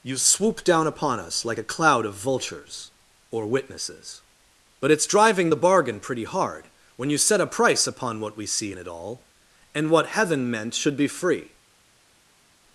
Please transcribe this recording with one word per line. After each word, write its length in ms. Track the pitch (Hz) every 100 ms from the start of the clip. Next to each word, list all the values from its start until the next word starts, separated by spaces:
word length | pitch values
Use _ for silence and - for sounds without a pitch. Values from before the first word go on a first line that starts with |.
You 140 | 127 131
swoop 460 | - - 214 -
down 240 | - 165 156
upon 320 | - 147 113
us 260 | 82 -
like 140 | 120 113
a 60 |
cloud 420 | 110 - 160 127
of 100 | 107
vultures, 800 | 95 117 131 - 80 - - - _ _ _ _
or 160 | 113 107
witnesses; 760 | 131 - 85 - - - - _ _ _ _ _ _
but 140 | 139
it's 120 | 151
driving 460 | - 202 220 190 165
the 60 |
bargain 440 | 143 175 185 127 104
pretty 240 | - 120
hard, 460 | 107 190 127 78 - _ _ -
when 120 | 135
you 80 | 147
set 240 | - 208
a 60 | 156
price 400 | - 226 135 139
upon 320 | - 127 110
what 180 | 107 107
we 80 |
see 260 | 104 - 104
in 60 | 90
it 140 | 87
all, 360 | 85 90 127 _ _ _ _ _
and 160 | 147 156
what 180 | 160 147
heaven 440 | 196 208 147 123
meant 220 | 113 110
should 240 | - 156 139
be 100 | 139
free. 440 | - 180 113 - _ _ _ _ _ _ _ _ _ _ _ _